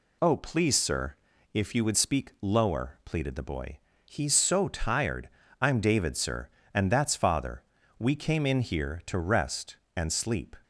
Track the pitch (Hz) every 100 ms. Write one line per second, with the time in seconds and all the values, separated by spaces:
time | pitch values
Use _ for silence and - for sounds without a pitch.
0 | _ _ 175 135 - 165 170 - - 69
1 | 69 - _ _ _ 107 101 120 110 104
2 | - 139 - _ 98 110 110 71 65 -
3 | - 87 69 67 67 65 65 73 _ _
4 | _ - 147 - - 180 175 - 113 123
5 | 110 64 - _ _ _ 139 123 104 110
6 | 82 73 - 60 64 _ _ 101 95 123
7 | 147 - 98 78 62 57 _ _ _ _
8 | 113 147 - 156 143 131 120 82 71 82
9 | - 92 85 110 69 - - - _ -
10 | 80 - 110 107 - -